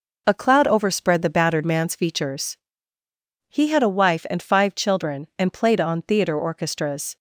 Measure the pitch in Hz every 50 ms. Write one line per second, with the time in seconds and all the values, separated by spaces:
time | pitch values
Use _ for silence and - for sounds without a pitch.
0 | _ _ _ _ _ 214 202 - - 254 262 285 285 - 220 214 214 196 - -
1 | _ 185 175 170 175 165 156 175 165 165 165 156 156 165 160 160 160 165 - _
2 | 180 165 - - 156 139 135 147 - - - _ _ _ _ _ _ _ _ _
3 | _ _ _ _ _ _ _ _ _ _ _ - 302 302 311 302 254 208 185 196
4 | 196 185 165 165 - - 180 175 - - 196 190 202 202 _ - - 208 190 180
5 | - 156 143 139 160 _ _ - 185 185 - - - 226 226 185 160 165 165 170
6 | - - 214 214 185 165 156 151 165 165 160 _ 165 151 - - 156 147 143 147
7 | - - - _